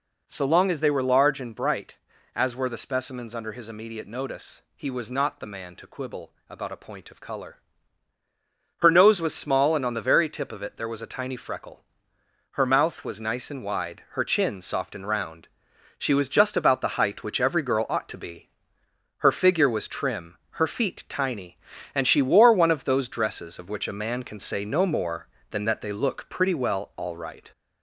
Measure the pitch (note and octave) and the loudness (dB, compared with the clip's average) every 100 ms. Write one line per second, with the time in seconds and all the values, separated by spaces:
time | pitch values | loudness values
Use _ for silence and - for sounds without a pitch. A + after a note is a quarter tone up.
0 | _ _ _ - C#3 E3 F#3+ D#3 D3+ C#3+ | _ _ _ -4 4 4 4 2 2 2
1 | B2+ B2+ C#3+ C#3 B2 A2 C3+ A#2 - - | 4 6 4 2 -8 -4 -2 -2 -6 -20
2 | _ _ _ - B2+ A#2+ B2+ A#2 - B2+ | _ _ _ -2 -2 0 -4 -4 -2 -4
3 | - B2+ A#2 A#2 A2 A2+ G#2+ A2 A2+ A2 | -2 -8 -8 -8 -8 -8 -10 -10 -8 -10
4 | G2+ A#2+ C3+ F#2 - - _ _ C#3+ B2+ | -8 -6 -6 -8 -12 -16 _ _ -4 -4
5 | A2 B2+ C#3+ _ A2 G2 F2+ F2 - - | -4 -2 -2 _ -10 -10 -12 -14 -16 -8
6 | C3 G2 E2+ _ _ G2 G2 F#2+ - G2 | -8 -8 -12 _ _ -8 -8 -8 -10 -12
7 | - - - G#2+ F2+ - _ _ _ _ | -14 -16 -10 -8 -8 -16 _ _ _ _
8 | _ _ _ _ _ _ _ _ E3+ F3 | _ _ _ _ _ _ _ _ 6 8
9 | G3+ F#3 D#3+ - D3 C3+ C#3+ D#3 B2+ A#2 | 8 6 0 -2 0 4 4 2 0 -2
10 | A2 D3+ D#3+ - C#3+ G2+ G2+ - A2+ A2 | 2 2 2 -4 -8 -6 -8 -6 -8 -6
11 | A2 - C3 B2+ - F#2+ F2 - _ _ | -8 -6 -6 -8 -8 -10 -10 -18 _ _
12 | _ _ _ _ _ - B2+ C3+ E3 - | _ _ _ _ _ 0 4 4 2 0
13 | B2+ G2+ A2 B2 - C#3 G2+ G2 F2 E2+ | -8 -4 -4 -4 -6 -6 -4 -4 -4 -8
14 | - - A#2+ - F3+ G2 - G2 - G#2 | -8 -6 -2 0 0 -2 -4 -4 -4 -8
15 | G2 G#2+ E2+ D#2+ - _ _ _ _ _ | -2 -2 -2 -10 -20 _ _ _ _ _
16 | - C#3+ C#3 - C#3 F3+ D3 C3 A2+ - | 2 2 4 4 4 4 2 2 0 0
17 | G#2+ - G#2+ - B2+ E3 C3 A2 A2 D#3 | 0 0 -6 0 0 0 0 0 2 -2
18 | - F#2+ F2+ E2 _ _ _ _ _ _ | -4 -10 -10 -12 _ _ _ _ _ _
19 | _ _ C#3+ - F#3 E3 C#3 A2 - - | _ _ 2 4 2 6 2 2 -4 -4
20 | C3+ G#2 E2 - _ - D#3+ - G#3+ - | -4 -4 -8 -20 _ -2 -2 0 -4 -4
21 | - - C3+ A2 F2+ _ - - - C#3 | -10 -4 -4 -4 -10 _ -20 -20 -6 -2
22 | C3 D3+ C3 F3 A#3+ G#3 E3 D3+ - C3+ | 2 2 6 8 8 8 4 2 2 0
23 | B2+ - G#2+ - E2+ - F2+ G#2 - G2+ | 0 -2 -2 -2 -10 -10 -8 -6 -4 -4
24 | G#2+ B2 B2+ G#2+ - G2+ G#2 C#3+ F#3+ B2 | -4 -4 -6 -8 -4 -4 0 0 2 2
25 | E2+ E2 - _ _ G#2+ G#2 G#2+ G#2 G#2 | 0 -4 -10 _ _ -2 -2 -2 -4 0
26 | C3 - - - F#3 D#3 A#2+ G2 - - | -2 -2 -12 -2 0 2 0 0 -4 -8
27 | F2+ E2+ D#2+ D#2 - _ _ _ | -8 -6 -8 -10 -20 _ _ _